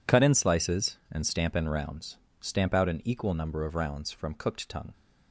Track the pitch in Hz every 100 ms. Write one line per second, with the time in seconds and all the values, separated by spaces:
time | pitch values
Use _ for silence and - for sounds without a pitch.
0 | - 123 139 139 95 85 - 90 - -
1 | _ 78 78 - 82 87 80 76 73 76
2 | - - _ _ - - 92 95 92 80
3 | 113 123 104 82 78 78 78 82 78 71
4 | 73 - 78 - - - - - 107 -
5 | _ _ _